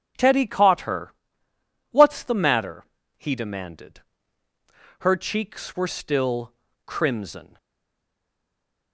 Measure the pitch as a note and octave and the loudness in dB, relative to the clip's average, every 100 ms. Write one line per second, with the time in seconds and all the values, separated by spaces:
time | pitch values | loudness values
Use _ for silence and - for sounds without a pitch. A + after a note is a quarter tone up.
0 | _ - C4 C4+ A#3+ - G3 F3 - F2+ | _ 0 2 2 -2 4 4 4 -2 -6
1 | F2 _ _ _ _ _ _ _ _ B3+ | -8 _ _ _ _ _ _ _ _ 6
2 | D4 - - A3+ D#3 A#2+ G2 E2+ _ _ | 6 4 -4 0 2 2 -2 -12 _ _
3 | _ _ D3+ B2 G#2+ G2+ F2+ E2 D2 - | _ _ -6 -4 -4 -6 -10 -12 -20 -20
4 | _ _ _ _ _ _ _ _ - _ | _ _ _ _ _ _ _ _ -20 _
5 | F#3 F#3 - G#3+ G#3 - - - F3+ - | 0 0 -2 -4 -6 -12 -12 -6 -6 -6
6 | - C#3+ C3 A#2+ A#2+ _ _ _ - - | -2 0 0 -4 -8 _ _ _ -14 -2
7 | D3+ A2+ F#2+ F2 D#2+ - _ _ _ _ | 0 0 -6 -12 -18 -20 _ _ _ _
8 | _ _ _ _ _ _ _ _ _ | _ _ _ _ _ _ _ _ _